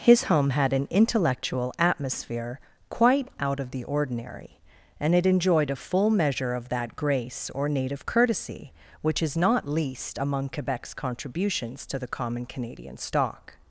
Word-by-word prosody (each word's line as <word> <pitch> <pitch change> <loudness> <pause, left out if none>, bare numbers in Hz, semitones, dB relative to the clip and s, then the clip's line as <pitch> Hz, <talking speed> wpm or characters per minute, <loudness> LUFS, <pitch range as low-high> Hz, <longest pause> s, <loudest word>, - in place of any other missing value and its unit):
His 240 0 +9
home 145 -6 +3
had 135 -1 +2
an 135 +1 +1
intellectual 165 - +2
atmosphere 130 -7 -1 0.3
quite 255 +3 +4
out 140 0 -1
of 135 -2 -4
the 130 -1 -6
ordinary, 125 -4 -4 0.4
and 155 +3 +2
it 175 +1 +5
enjoyed 180 -5 +4
a 140 - -1
full 190 +9 +1
measure 140 - +1
of 125 0 -7
that 120 -1 -3
grace 135 -5 -2
or 140 +2 -1
native 140 0 -3
courtesy 235 -4 +1 0.3
which 155 +1 +1
is 160 -1 -1
not 190 +1 +3
least 145 -4 -3
among 140 0 -2
Quebec's 135 -4 -5
contributions 135 - -3
to 135 - -5
the 125 - -7
common 120 0 -4
Canadian 125 -2 -9
stock. - - -2
140 Hz, 155 wpm, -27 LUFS, 125-170 Hz, 0.4 s, His